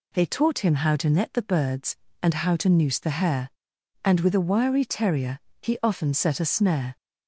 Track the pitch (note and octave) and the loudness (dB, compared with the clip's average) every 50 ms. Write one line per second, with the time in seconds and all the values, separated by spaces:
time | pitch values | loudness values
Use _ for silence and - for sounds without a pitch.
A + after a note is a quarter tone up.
0 | _ _ _ F3+ F3 - - - D4 D#4+ D4+ - - F3+ D3+ C3+ D3+ D#3 D3+ D3 | _ _ _ -2 -2 -2 0 0 2 0 2 0 2 2 2 2 2 0 0 0
1 | - D3+ D3 E3+ A3 - - B3 G#3+ - F#3+ D#3+ C#3 C3+ C3 C3+ - - - _ | 0 0 2 2 0 -2 -4 -6 -2 0 -2 0 0 -2 -4 -6 -6 -10 -12 _
2 | _ - _ _ - E3+ D#3 D#3 D#3+ F3+ F3 D#3+ - F#3+ F3+ E3 D#3 C#3 C3 - | _ -20 _ _ -2 0 0 0 0 0 0 2 2 4 4 4 4 2 -2 -4
3 | _ D#3+ C#3+ D#3 F#3 E3+ C#3+ C3 B2+ - _ _ _ _ _ _ _ _ _ _ | _ -4 -2 -2 -2 0 0 -2 -4 -8 _ _ _ _ _ _ _ _ _ _
4 | - G3 F#3 E3+ E3+ F#3 F#3 G3 F3 E3+ G3 A3 B3 C4 C4 C#4 C4+ _ - - | 0 0 2 2 2 2 2 0 0 0 0 0 0 0 0 0 -2 _ -4 -2
5 | A3 G3 D#3+ C#3 B2+ B2+ C3 - _ - - _ - - A#3+ - - - G3+ - | 0 0 0 0 -2 -4 -6 -8 _ -20 -20 _ -6 -4 -4 0 0 -2 -2 0
6 | D#3 C#3+ C#3 - - E3 C#3+ - E3+ - - - G#3 F#3+ E3 C#3 B2+ B2+ - _ | -2 -2 -2 0 -2 -2 -2 -2 -4 -4 0 0 2 2 2 0 -2 -6 -8 _
7 | _ _ _ _ _ | _ _ _ _ _